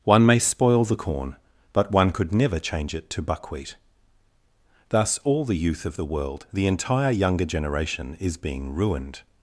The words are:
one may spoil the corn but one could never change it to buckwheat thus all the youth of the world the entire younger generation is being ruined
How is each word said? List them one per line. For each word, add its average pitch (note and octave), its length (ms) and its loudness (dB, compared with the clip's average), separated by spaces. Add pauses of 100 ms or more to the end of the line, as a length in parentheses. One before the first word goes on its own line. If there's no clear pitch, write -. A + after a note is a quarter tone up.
one A2 220 8
may A#2 140 6
spoil A#2+ 440 2
the A2 120 0
corn C2+ 400 -6 (380)
but G2+ 180 2
one F#2+ 200 4
could E2+ 220 -2
never G#2+ 260 0
change D2+ 360 -6
it D#2+ 160 -10
to - 100 -6
buckwheat D#2 540 -8 (1120)
thus A2 340 0
all C#3+ 220 0
the A2+ 100 0
youth E2 300 -2
of - 140 -8
the E2+ 80 -4
world C#2+ 480 -6
the G2 140 0
entire B2+ 440 0
younger F#2 340 2
generation D2+ 720 -4
is F2+ 180 -4
being C2+ 360 -8
ruined D2 480 -4 (220)